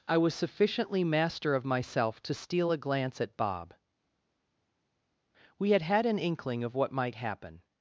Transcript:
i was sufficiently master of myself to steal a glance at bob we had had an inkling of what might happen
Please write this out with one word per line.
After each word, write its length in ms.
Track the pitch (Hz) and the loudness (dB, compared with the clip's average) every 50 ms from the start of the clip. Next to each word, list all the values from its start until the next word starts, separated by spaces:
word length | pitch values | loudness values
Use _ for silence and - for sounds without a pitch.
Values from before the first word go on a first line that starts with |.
| _ | _
i 100 | - 160 | 2 2
was 160 | 165 165 165 | 4 4 2
sufficiently 720 | - - 180 - - - 208 208 - - 226 - 202 190 180 | 2 0 -4 -6 2 2 2 2 2 -2 -2 0 0 0 2
master 500 | 165 151 156 160 170 - - - 151 139 | 2 2 2 2 0 -2 -2 0 0 0
of 100 | 131 123 | 0 2
myself 560 | 135 131 127 123 - - 139 117 113 - - - | 0 0 0 -2 -2 0 0 0 0 -2 -6 -8
to 100 | - 143 | -8 -8
steal 380 | - - _ 175 175 175 170 | -8 -6 _ 0 0 2 2
a 60 | 165 | 0
glance 420 | 147 - 139 135 139 131 131 - - | 0 0 -2 0 0 0 -2 -2 -4
at 160 | 120 104 _ | -4 -4 _
bob 380 | - 113 101 92 87 85 82 - _ _ _ _ _ _ _ _ _ _ _ _ _ _ _ _ _ _ _ _ _ _ _ _ _ _ _ _ _ _ _ _ _ - _ _ | -4 -2 -2 -2 -6 -8 -12 -18 _ _ _ _ _ _ _ _ _ _ _ _ _ _ _ _ _ _ _ _ _ _ _ _ _ _ _ _ _ _ _ _ _ -20 _ _
we 120 | _ 190 202 | _ 2 4
had 120 | 208 190 | 4 2
had 240 | 156 160 202 214 233 | 4 2 2 2 2
an 120 | 233 214 | 2 0
inkling 460 | 190 156 175 165 - - 135 120 120 120 | 0 0 -2 -2 -2 -4 -4 -2 -2 -4
of 100 | 117 120 | -2 0
what 180 | 135 135 - | 0 0 0
might 240 | 127 135 127 123 117 | 0 -2 -2 -4 -4
happen 460 | 113 123 110 98 - - 85 82 87 _ _ _ _ | -4 -6 -6 -6 -6 -10 -16 -16 -18 _ _ _ _